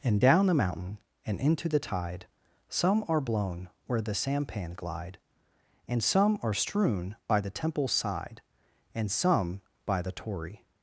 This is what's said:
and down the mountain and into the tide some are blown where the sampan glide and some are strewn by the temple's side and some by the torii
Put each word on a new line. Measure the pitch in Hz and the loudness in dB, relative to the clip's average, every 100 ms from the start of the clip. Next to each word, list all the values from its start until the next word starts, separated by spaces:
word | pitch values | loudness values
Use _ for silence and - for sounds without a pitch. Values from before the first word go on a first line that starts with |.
and | 131 104 | 2 6
down | 123 170 196 | 6 6 4
the | |
mountain | 160 95 82 90 107 _ _ | 2 2 -2 -8 -10 _ _
and | - 95 | -4 0
into | 139 160 160 | 2 2 0
the | 151 | -2
tide | - 95 87 90 - _ _ _ _ | 0 -2 -2 -6 -12 _ _ _ _
some | - 175 214 - | 0 2 2 2
are | 160 | 0
blown | 127 110 95 87 90 _ - | 2 0 0 -4 -8 _ -2
where | 120 | -2
the | 107 | 0
sampan | 101 - 143 143 104 85 | -2 0 -2 -2 -4 -6
glide | 87 85 82 87 - _ _ _ _ _ _ - | -6 -6 -6 -8 -12 _ _ _ _ _ _ -4
and | 120 | -2
some | - 190 208 208 | 2 4 4 2
are | 113 | -2
strewn | 101 - 202 185 98 90 104 - | -2 -2 2 2 0 -4 -8 0
by | 104 | 0
the | 98 | 0
temple's | - 160 151 135 | -4 -4 -2 -2
side | - 107 87 82 - _ _ _ _ _ | -2 -2 -4 -8 -14 _ _ _ _ _
and | 113 107 | -4 -2
some | - 180 143 87 95 _ _ | 0 2 2 2 -4 _ _
by | - 95 | -2 -2
the | 90 | -2
torii | - 117 92 80 107 _ _ | -6 -6 -6 -6 -10 _ _